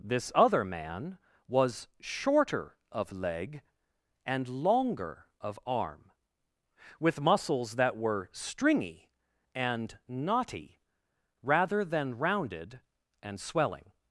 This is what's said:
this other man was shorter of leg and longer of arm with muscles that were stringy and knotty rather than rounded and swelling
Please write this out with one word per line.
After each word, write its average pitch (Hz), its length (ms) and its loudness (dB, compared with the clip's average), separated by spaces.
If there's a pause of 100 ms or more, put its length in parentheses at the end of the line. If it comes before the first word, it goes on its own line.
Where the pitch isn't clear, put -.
this 120 300 -2
other 196 320 6
man 92 540 -8 (280)
was 123 400 2 (120)
shorter - 760 0 (140)
of 101 200 -4
leg 92 500 -4 (640)
and 131 220 -2
longer 135 800 -2 (120)
of 104 280 -8
arm 85 440 -4 (880)
with 156 220 0
muscles 143 540 2
that 127 200 2
were 107 360 0
stringy 131 800 -2 (420)
and 120 540 -2
knotty 139 720 -4 (640)
rather 180 420 4
than 143 320 -2
rounded 127 600 -2 (420)
and 101 180 -8
swelling 107 520 -2 (180)